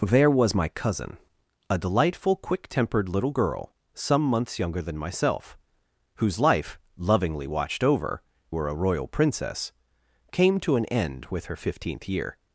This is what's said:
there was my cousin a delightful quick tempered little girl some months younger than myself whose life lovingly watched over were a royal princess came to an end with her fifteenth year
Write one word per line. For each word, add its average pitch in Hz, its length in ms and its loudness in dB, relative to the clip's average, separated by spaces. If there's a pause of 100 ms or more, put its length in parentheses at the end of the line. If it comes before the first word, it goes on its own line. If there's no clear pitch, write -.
there 131 280 6
was 123 240 4
my 85 120 2
cousin - 500 -4 (520)
a 95 80 2
delightful 131 580 0
quick - 320 -6
tempered 113 400 0
little 98 220 0
girl 87 460 -2 (180)
some 147 300 0
months 120 340 0
younger 87 240 -2
than 78 160 -6
myself - 640 -4 (560)
whose 104 240 0
life 113 400 2 (180)
lovingly 87 480 0
watched 73 380 -2
over 127 400 0 (260)
were 78 180 -2
a 73 60 -4
royal 82 320 0
princess - 640 -2 (600)
came 190 300 4
to 143 140 2
an 113 100 2
end 73 440 -2
with 87 160 -6
her 80 100 -8
fifteenth - 520 -6
year 92 300 -4 (160)